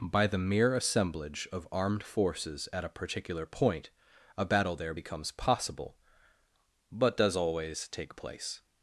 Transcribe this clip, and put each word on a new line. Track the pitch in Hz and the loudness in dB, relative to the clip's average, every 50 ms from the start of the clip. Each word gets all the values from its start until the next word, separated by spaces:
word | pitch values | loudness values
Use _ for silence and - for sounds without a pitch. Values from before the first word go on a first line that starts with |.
| 92 | -4
By | 87 - 104 104 | 2 2 4 4
the | 104 - 92 | 4 2 0
mere | 92 95 101 104 117 127 131 | 2 2 4 4 4 4 4
assemblage | 123 - - - 113 98 90 76 80 73 76 76 - - - | 2 0 2 4 4 2 2 0 -4 -8 -8 -8 -8 -10 -6
of | - 92 85 - | -8 -8 -8 -4
armed | - 92 95 101 104 101 - | -2 0 2 2 0 0 -2
forces | - - 113 101 87 82 - - 80 76 71 - - - | -4 0 2 2 2 2 -2 -8 -8 -6 -8 -8 -6 -4
at | 90 85 | -4 -4
a | 82 | -6
particular | _ - 95 - - 95 - - 90 82 80 | _ -6 -6 -6 -6 -8 -6 -4 -6 -6 -6
point, | - - - 139 120 85 78 - - _ _ _ _ - - - - - | -8 -2 2 2 2 2 0 -8 -14 _ _ _ _ -20 -20 -20 -14 -4
a | - 98 | -4 0
battle | 90 110 101 98 90 87 | 4 4 4 4 2 0
there | - 85 82 | -2 -4 -4
becomes | 78 82 - - 82 78 78 - | -4 -6 -6 -8 -8 -8 -8 -10
possible, | - - - - 123 - - - 69 69 - - - _ _ _ _ _ _ _ _ _ _ _ _ _ _ _ _ _ _ _ | -8 -2 2 2 2 2 0 -8 -6 -8 -10 -10 -12 _ _ _ _ _ _ _ _ _ _ _ _ _ _ _ _ _ _ _
but | - 110 127 120 - | 0 2 2 2 4
does | - 107 101 90 | 4 4 4 4
always | 92 87 82 82 82 80 80 78 - - - | 4 2 2 2 0 -2 -4 -6 -8 -10 -10
take | - - 80 73 - | -8 -10 -8 -10 -10
place. | - - 64 - - - - - - _ _ _ _ | -12 -10 -10 -10 -10 -10 -10 -10 -12 _ _ _ _